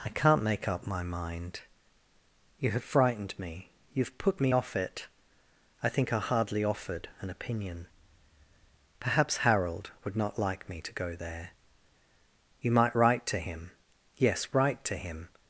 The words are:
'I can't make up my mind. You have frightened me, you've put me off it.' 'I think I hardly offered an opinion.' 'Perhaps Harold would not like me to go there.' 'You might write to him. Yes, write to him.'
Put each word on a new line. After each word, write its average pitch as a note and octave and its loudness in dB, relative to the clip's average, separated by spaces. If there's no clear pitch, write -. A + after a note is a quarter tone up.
'I G#2+ -6
can't D#3 4
make G#2+ 0
up F#2 -2
my F#2+ -4
mind. F2 -6
You B2+ 0
have A2+ -4
frightened A#2+ 2
me, F2 -10
you've - -2
put - 0
me C3 4
off B2+ 2
it.' - -4
'I A#2+ 0
think B2+ 0
I A2 0
hardly G#2+ 0
offered G#2 -4
an F#2+ -6
opinion.' F#2 -6
'Perhaps - 0
Harold F#2 2
would G2 -6
not G#2 0
like F#2+ -2
me E2+ -8
to - -10
go F2 -6
there.' E2+ -8
'You A#2+ 0
might A#2 6
write A#2 4
to G2+ -2
him. E2+ -8
Yes, A2+ 2
write C3+ 2
to F#2+ -4
him.' E2 -10